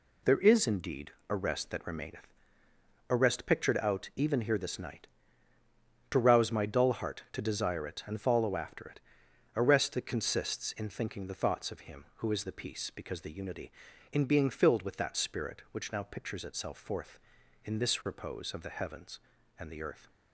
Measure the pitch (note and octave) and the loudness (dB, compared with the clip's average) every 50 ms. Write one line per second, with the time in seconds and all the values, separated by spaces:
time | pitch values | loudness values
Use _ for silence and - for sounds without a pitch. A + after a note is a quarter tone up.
0 | _ _ _ _ _ - C3+ - F#3 G3+ A#3 A3 - B2 G#2 F#2 E2 F2+ C#2+ C#2 | _ _ _ _ _ 4 4 8 8 8 8 8 4 2 0 0 -2 -6 -6 -8
1 | D2 - - _ _ - G#2 G2 F#2 E2 D2+ - - - - E2 - F2 E2 D#2 | -10 -12 -16 _ _ -4 -4 0 0 0 -2 -2 -4 -8 -8 -8 -6 -6 -6 -6
2 | D2 E2 - - - _ _ _ _ _ _ _ _ _ _ _ _ _ _ _ | -6 -8 -10 -16 -20 _ _ _ _ _ _ _ _ _ _ _ _ _ _ _
3 | _ _ B2+ A#2+ B2+ A#2+ - - - - - - - - A#2 G#2 A2 G#2 G2 F#2+ | _ _ 4 6 6 4 4 0 2 2 2 4 4 2 2 2 2 0 0 0
4 | - - _ - C#3+ D#3 D3 B2+ A2 A2 A2 G2 F#2 F2 - - F#2 D2+ - - | -4 -8 _ -2 0 2 2 0 2 0 0 0 0 -4 -6 -8 -8 -10 -12 -14
5 | - _ _ _ _ _ _ _ _ _ _ _ _ _ _ _ _ _ _ _ | -20 _ _ _ _ _ _ _ _ _ _ _ _ _ _ _ _ _ _ _
6 | _ _ - C3 A2+ B2 A#2+ A#2+ A2+ - A#2 A2 G#2 G#2 G#2 B2 B2+ C3 B2 - | _ _ 0 4 8 8 8 8 6 4 2 0 0 0 2 2 4 4 2 0
7 | F#2 D2+ C2+ - - _ - - G#2+ A2 G#2 G2+ A2 F2+ F2+ E2 D2 D2 - - | -4 -6 -6 -8 -16 _ -8 -4 -2 -2 -2 0 0 -2 -2 -2 -4 -6 -8 -10
8 | - G#2+ G#2+ G#2+ - C3 A#2+ A#2 A2+ G#2 F#2+ E2+ D#2 - - - - - - - | -8 -8 -8 -2 0 2 2 2 2 0 -2 -2 -4 -6 -10 -14 -14 -14 -16 -18
9 | _ - - - _ _ _ _ _ _ _ G#2+ B2 C3 D3 C#3 - - - B2+ | _ -20 -20 -20 _ _ _ _ _ _ _ 2 6 6 6 6 4 0 -2 -4
10 | - - - A#2 - - - - - - - - - - - - G#2+ G#2 - - | -4 -2 -2 -2 -2 0 -2 -2 -2 -2 -8 -6 -8 -10 -6 -6 -6 -6 -4 -4
11 | A#2 G#2+ - G#2 F#2+ F#2 F#2+ - - G#2+ F2+ - - - F2 - - - D2 C#2+ | -4 -4 -4 -6 -6 -6 -4 0 0 0 0 0 -4 -10 -10 -10 -12 -14 -14 -14
12 | C#2+ - _ - - A2 G#2+ G2+ - F#2 - - - D2 C#2+ - - - _ - | -16 -18 _ -4 -2 0 0 0 -2 -6 -8 -8 -12 -10 -8 -8 -10 -10 _ -12
13 | - - F#2 F2 - E2+ D#2 F#2+ G2 F#2+ E2+ D#2+ C#2 - _ - - - - - | -8 -8 -8 -8 -6 -10 -8 -8 -8 -8 -8 -10 -12 -14 _ -20 -20 -20 -20 -20
14 | - - - D3 C#3+ B2+ D3 D3 C#3 C3 - - - E3 B2 G#2 F#2 F#2+ - - | -20 -4 -2 -2 2 4 4 4 4 2 2 6 6 6 6 4 0 -6 -4 -4
15 | E2+ - - - - - - E2+ D2+ C#2+ D2 - - - - - - - - G#2 | -4 -4 -2 -4 -6 -4 -4 -6 -6 -6 -8 -12 -20 -10 -8 -8 -8 -4 -6 -6
16 | G2+ - - - _ - - F2+ - D#2 - - - E2 D2 - - - G#2 F2 | -6 -6 -10 -10 _ -8 -8 -8 -10 -8 -8 -8 -8 -8 -10 -12 -6 -6 -6 -6
17 | D#2 - - - _ - - - - _ _ _ _ G#2+ A2 G#2+ A#2+ A#2+ - - | -6 -10 -18 -20 _ -20 -20 -20 -20 _ _ _ _ -6 -4 -2 0 -2 -2 -4
18 | - G2 - - - D#2+ B1+ G#1+ - - - E2+ D#2+ - - - F#2+ E2+ D#2 - | -4 -8 -8 -8 -10 -8 -8 -8 -10 -10 -10 -8 -10 -10 -8 -6 -8 -8 -8 -14
19 | E2+ - - - _ _ _ _ _ _ _ - E2+ D#2 D#2+ D#2 D#2 D2+ - - | -14 -16 -18 -18 _ _ _ _ _ _ _ -14 -14 -12 -10 -8 -8 -10 -10 -12
20 | - - _ _ _ _ | -20 -20 _ _ _ _